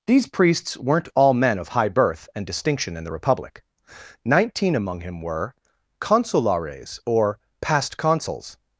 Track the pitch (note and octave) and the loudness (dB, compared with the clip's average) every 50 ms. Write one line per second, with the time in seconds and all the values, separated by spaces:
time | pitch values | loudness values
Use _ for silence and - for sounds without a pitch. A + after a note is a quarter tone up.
0 | _ - B3 C#4 A#3 - - - F#3 E3+ E3+ - - - - - A#2+ B2+ D3+ E3+ | _ 4 2 2 2 0 0 4 4 4 4 2 -4 -10 -12 -6 -2 0 0 0
1 | E3 - _ C3 C#3 C#3 B2+ A#2+ C3 B2 G#2+ F#2 E2+ - - B2 A2 G#2 F2+ C3 | 0 0 _ 4 6 6 6 4 2 2 2 0 -4 -2 -2 0 0 2 4 2
2 | B2 F2+ D#2+ - - - _ G#2+ G2 E2 F2+ - - D#3 D3 C3 - F#2+ E2+ E2 | 2 2 0 -4 -12 -12 _ -8 -8 -6 -8 -2 -2 -2 -2 -2 -4 -8 -8 -8
3 | E2 D#2+ E2 D#2+ - C3+ B2+ - - - _ - _ _ _ _ _ _ - - | -8 -8 -8 -4 0 0 0 0 -2 -14 _ -20 _ _ _ _ _ _ -20 -20
4 | - - - _ _ A#2 C#3 E3 A3 A#3+ _ - G#3 F#3 D#3 A#2 G2+ F#2+ F2+ F2 | -20 -20 -20 _ _ 2 2 2 2 0 _ -2 0 0 2 0 0 -2 -6 -8
5 | E2 F2 F2 E2+ D#2+ E2 D#2+ D#2+ F#2 B2 _ _ _ _ _ _ _ _ _ _ | -10 -10 -10 -8 -8 -6 -4 -4 -6 -6 _ _ _ _ _ _ _ _ _ _
6 | - - G#3 A#3 A#3 - - D#3+ A#2+ G#2 F#2 E2+ E2 D2+ C#2 C2 A#1+ - - - | 0 2 2 2 2 0 0 0 2 2 0 0 -2 -6 -10 -12 -14 -16 -16 -10
7 | _ A#2+ A#2 A2+ G#2+ G#2 G#2 _ _ _ _ _ - - D#3 C#3+ - - - - | _ 0 2 2 2 0 -2 _ _ _ _ _ -2 0 0 0 0 -2 -8 -4
8 | - D#3 E3 D#3 - - D#2 A#1 - - - _ _ _ _ | -2 0 0 0 -2 -8 -10 -10 -14 -18 -20 _ _ _ _